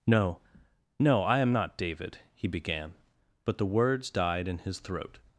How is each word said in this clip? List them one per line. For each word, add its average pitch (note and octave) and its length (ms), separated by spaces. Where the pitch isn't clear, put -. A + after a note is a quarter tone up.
"No, G2+ 360
no, C3+ 240
I A#2 160
am B2+ 140
not G2+ 240
David," F2 420
he - 120
began, E2 460
but G#2+ 120
the G#2+ 80
words B2 440
died F2+ 400
in F2+ 120
his F#2 200
throat. E2 400